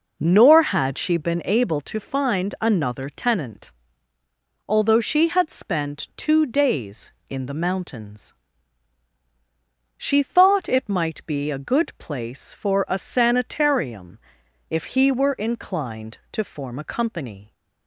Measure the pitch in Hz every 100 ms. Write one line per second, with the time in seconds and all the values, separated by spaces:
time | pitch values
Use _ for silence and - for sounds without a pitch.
0 | _ _ 160 190 254 320 302 180 135 139
1 | - 170 170 170 - 220 220 147 - 214
2 | - 277 277 190 190 - 208 196 135 123
3 | 139 - 240 208 127 - - _ _ _
4 | _ _ _ _ _ _ - 214 208 220
5 | - 294 320 370 349 - - 160 143 143
6 | - - - 311 294 269 285 151 101 104
7 | - _ _ 135 131 143 175 190 175 120
8 | 104 104 - _ _ _ _ _ _ _
9 | _ _ _ _ _ _ _ _ _ _
10 | - 285 277 - 381 403 - 262 - 196
11 | 165 - - 143 143 139 135 302 320 _
12 | - 139 117 135 - - 202 196 - 185
13 | - 247 240 247 - - 294 269 135 104
14 | 90 - _ _ _ _ _ 160 - 262
15 | 269 254 277 - 226 233 - 175 127 110
16 | 110 - _ - 208 - 131 123 - -
17 | 233 170 127 98 104 _ _ _